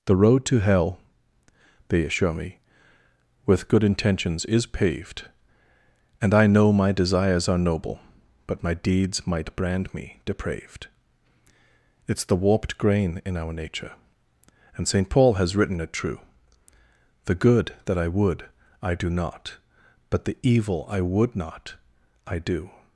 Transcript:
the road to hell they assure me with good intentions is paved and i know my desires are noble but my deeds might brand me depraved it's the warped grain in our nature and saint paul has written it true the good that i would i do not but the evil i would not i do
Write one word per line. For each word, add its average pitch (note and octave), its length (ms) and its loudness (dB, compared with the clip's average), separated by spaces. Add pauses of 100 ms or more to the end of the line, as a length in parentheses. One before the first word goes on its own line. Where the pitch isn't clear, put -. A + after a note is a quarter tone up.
the G2+ 100 4
road A2+ 300 4
to C3 140 2
hell F#2 380 2 (920)
they E2+ 140 2
assure E2 300 -2
me E2 240 -10 (880)
with F#2+ 220 2
good G#2+ 160 4
intentions F#2+ 640 0
is A#2 200 0
paved - 600 -4 (960)
and G2+ 140 2
i G#2+ 140 6
know G#2 260 6
my G2 180 4
desires F#2 560 2
are F2+ 120 2
noble E2+ 400 -2 (480)
but - 160 -6
my E2+ 100 -2
deeds F#2 540 -2
might E2 280 -4
brand F#2 380 -4
me - 320 -14
depraved - 600 -8 (1200)
it's - 180 -6
the G#2 100 0
warped G2 440 0
grain G2+ 480 0
in F#2 100 -4
our E2 160 -6
nature - 400 -10 (840)
and F2 120 -6
saint F#2+ 240 0
paul C3 240 6
has F#2+ 200 0
written F#2 240 0
it D#2+ 140 -8
true - 260 -6 (1040)
the F#2 100 0
good A#2+ 400 2 (100)
that F2+ 140 -2
i E2+ 80 -2
would F#2 420 -2 (320)
i F2+ 140 -2
do F2 160 -4
not - 460 -6 (520)
but - 160 -2
the - 160 -4
evil G#2 480 0
i G2 120 -2
would G2 340 0
not - 400 -10 (500)
i F2 140 -6
do E2 320 -6 (240)